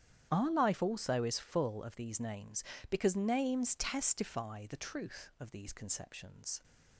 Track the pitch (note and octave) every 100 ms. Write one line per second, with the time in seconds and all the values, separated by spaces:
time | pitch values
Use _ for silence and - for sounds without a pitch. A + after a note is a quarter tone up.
0 | - - - E3 C#4+ D#4+ A#3 F#3 F3+ A3
1 | - B2+ A#2 - - F3 B2+ G#2+ A2 -
2 | A#2 G#2+ A#2 G#2 G#2+ G#2+ - - - F#3+
3 | G3 F#3+ G#3 B3+ C4 B3+ A#3+ - - C#4
4 | - - - - A2 G#2+ G#2+ - - D4
5 | G3+ - - _ C3+ G2+ G2+ - G#2 -
6 | - - F#2 F#2+ G#2 - - - -